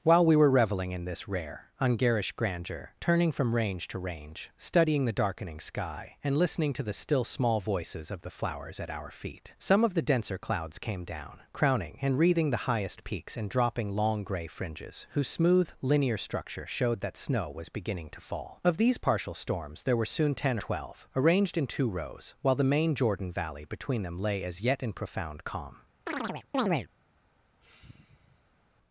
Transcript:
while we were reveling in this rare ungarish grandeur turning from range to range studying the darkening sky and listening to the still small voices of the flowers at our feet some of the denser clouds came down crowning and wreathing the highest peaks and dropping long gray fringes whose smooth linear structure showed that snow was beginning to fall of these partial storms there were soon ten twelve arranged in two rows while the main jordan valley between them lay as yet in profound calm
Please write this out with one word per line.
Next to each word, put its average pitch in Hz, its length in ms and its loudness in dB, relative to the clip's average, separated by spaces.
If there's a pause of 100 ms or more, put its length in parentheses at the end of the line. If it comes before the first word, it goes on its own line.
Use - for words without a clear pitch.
while 170 220 8
we 160 100 8
were 151 140 8
reveling 98 440 4
in 87 120 -4
this 87 220 -6
rare 85 420 -6 (100)
ungarish 120 560 2
grandeur 87 640 -4
turning 170 320 4
from 123 220 2
range 104 360 0
to 101 100 -4
range 80 580 -8
studying 156 480 2
the 113 80 0
darkening 95 460 -2
sky - 640 -6
and 139 120 2
listening 156 380 2
to 131 100 -4
the 107 100 -2
still 135 300 2
small 117 360 2
voices 90 500 -2
of 92 120 -6
the - 100 -10
flowers 76 480 -6
at 85 100 -6
our 76 220 -8
feet - 480 -12
some 208 240 4
of 208 100 2
the 175 80 2
denser 120 380 0
clouds 82 400 -4
came 92 260 -4
down 78 360 -10 (120)
crowning 120 480 0
and 135 160 2
wreathing 160 320 4
the 120 160 0
highest 107 380 -2
peaks - 340 -4
and 107 140 -4
dropping 120 400 0
long 107 320 2
gray 87 240 -4
fringes - 640 -8
whose 143 160 0
smooth 175 420 4 (140)
linear 135 340 2
structure - 480 -6
showed 117 360 0
that - 160 -4
snow 87 340 0
was 78 180 -8
beginning 90 400 -6
to - 120 -14
fall - 420 -8
of 170 140 4
these 233 200 4
partial 104 380 0
storms 78 480 -4
there 123 140 4
were 113 100 0
soon 151 260 2
ten 131 240 0
twelve - 600 -6
arranged 170 420 4
in 147 80 0
two 127 240 0
rows 78 520 -6
while 135 140 4
the 135 60 2
main 147 320 2
jordan 101 380 0
valley 78 320 -6
between 113 400 -4
them 87 160 -6
lay 101 240 0
as 87 180 -6
yet 127 220 0
in 113 80 -2
profound 80 520 -8
calm - 360 -8 (3000)